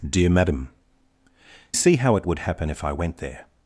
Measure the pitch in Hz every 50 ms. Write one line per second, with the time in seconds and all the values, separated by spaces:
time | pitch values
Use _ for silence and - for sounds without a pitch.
0 | - 73 - 92 87 87 90 90 90 85 76 65 67 - _ _ _ _ _ _
1 | _ _ _ _ _ _ _ _ _ - - - _ _ - - - 175 175 127
2 | 127 131 110 95 - 90 85 - - - 87 - 82 76 73 - - 73 71 76
3 | 87 82 82 - - 67 69 - - _ _ _ _